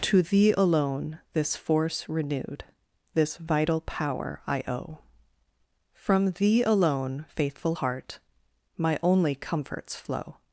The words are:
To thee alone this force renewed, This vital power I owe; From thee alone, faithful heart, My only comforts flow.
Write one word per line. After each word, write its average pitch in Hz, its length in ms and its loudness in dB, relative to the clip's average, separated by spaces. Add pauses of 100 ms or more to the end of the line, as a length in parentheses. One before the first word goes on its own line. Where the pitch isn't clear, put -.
To 190 200 4
thee 202 360 4
alone 151 600 0 (140)
this 151 220 -2
force 160 540 -2
renewed, 147 560 -4 (480)
This 156 240 2
vital 160 440 0
power - 640 -6
I 139 220 -4
owe; 127 320 -8 (920)
From 190 380 2
thee 214 320 2
alone, 147 680 2
faithful 156 460 -2
heart, 131 460 -6 (580)
My 160 260 2
only 175 320 4
comforts - 600 -6
flow. - 440 -8 (140)